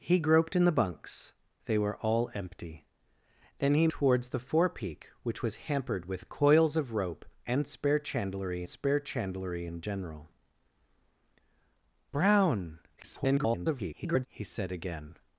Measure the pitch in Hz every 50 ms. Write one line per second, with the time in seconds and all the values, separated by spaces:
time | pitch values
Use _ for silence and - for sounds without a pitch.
0 | - - 175 180 151 156 160 160 160 - - 180 180 175 156 147 107 90 85 -
1 | - - - - - - _ _ _ _ _ _ _ - 110 107 104 104 104 -
2 | - 110 113 117 120 - - 104 92 90 - - 90 82 78 76 _ _ _ _
3 | _ _ _ _ _ _ _ _ - - _ _ 139 139 143 151 165 160 - -
4 | 143 135 127 127 127 - - 123 - - - 160 175 175 175 - 107 87 76 _
5 | - - _ _ _ 117 110 - - 113 - - - - 147 139 127 - 110 92
6 | 82 90 95 90 - _ - - 147 143 151 160 165 151 139 160 139 123 113 107
7 | 95 90 82 - - - _ _ _ - 123 139 143 - - - - 143 147 147
8 | 147 - - 123 101 95 92 98 98 92 90 90 90 87 - - - 139 143 147
9 | 143 - - 131 101 95 92 92 95 92 87 87 87 85 85 85 82 107 101 98
10 | 92 85 78 76 76 - _ _ _ _ _ _ _ _ _ _ _ _ _ _
11 | _ _ _ _ _ _ _ _ _ _ _ _ _ _ _ _ _ _ _ _
12 | _ _ - 143 170 202 208 208 196 170 123 101 90 82 78 - _ _ _ -
13 | - - - - - 135 139 135 135 113 117 - - 160 147 127 110 82 - -
14 | - 85 - - 127 _ _ - 104 - - - 98 87 92 85 87 90 82 76
15 | 76 76 80 - _ _ _